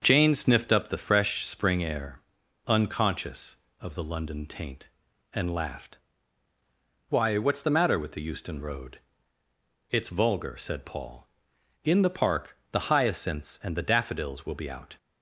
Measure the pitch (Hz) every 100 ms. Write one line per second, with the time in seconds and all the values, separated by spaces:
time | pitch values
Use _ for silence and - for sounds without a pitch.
0 | - 139 156 143 - 120 - 107 - 90
1 | - 104 98 - - - 98 90 82 76
2 | 69 69 _ _ _ _ - 110 107 -
3 | 107 90 - - - - _ _ 90 78
4 | 80 82 80 76 76 - 76 67 - _
5 | _ _ _ 110 87 85 78 65 - -
6 | _ _ _ _ _ _ _ _ _ _
7 | _ 135 113 107 123 143 151 151 175 92
8 | 76 - 78 76 - 73 73 69 65 -
9 | _ _ _ _ _ _ _ _ _ 117
10 | - 90 113 101 67 - - 73 - -
11 | 60 62 _ _ _ _ _ _ 151 185
12 | 185 - 107 78 - - _ - - 143
13 | 123 92 - 76 - - 101 80 82 117
14 | 113 80 71 67 - 73 71 67 - -
15 | _ _